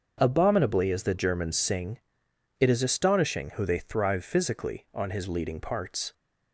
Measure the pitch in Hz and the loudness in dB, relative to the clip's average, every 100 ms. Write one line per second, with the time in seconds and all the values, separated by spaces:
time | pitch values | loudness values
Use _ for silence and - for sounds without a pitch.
0 | _ - 131 143 190 208 120 101 95 92 | _ 0 2 4 4 6 4 2 2 0
1 | - 92 92 90 82 - - 92 90 117 | -2 0 0 0 -2 -2 -2 -4 -4 -10
2 | _ _ _ _ _ _ 127 123 127 - | _ _ _ _ _ _ 2 2 0 0
3 | 185 196 151 - 71 - 92 87 - 113 | 2 2 0 -2 -8 -4 0 0 -2 -2
4 | 98 98 - 180 180 - 64 - _ 117 | 0 -2 0 -2 -2 -4 -6 -8 _ -6
5 | 101 101 92 85 78 80 - 117 92 - | -4 -4 -4 -2 -4 -6 -6 -6 -6 -8
6 | - _ _ _ _ | -10 _ _ _ _